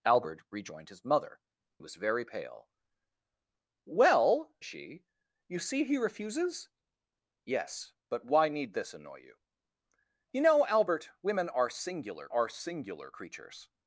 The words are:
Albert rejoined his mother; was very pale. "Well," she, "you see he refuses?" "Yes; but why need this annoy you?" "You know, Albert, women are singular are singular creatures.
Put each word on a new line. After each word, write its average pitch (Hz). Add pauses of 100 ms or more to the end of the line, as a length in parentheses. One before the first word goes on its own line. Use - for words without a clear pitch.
Albert 95
rejoined 85
his 92
mother; 143 (380)
was 78
very 107
pale. 62 (1160)
"Well," 220
she, - (440)
"you 180
see 277
he 269
refuses?" 240 (760)
"Yes; - (160)
but 120
why 151
need 147
this 104
annoy 71
you?" 64 (1000)
"You 262
know, 302
Albert, 185 (120)
women 185
are 123
singular 101
are 117
singular 95
creatures. - (180)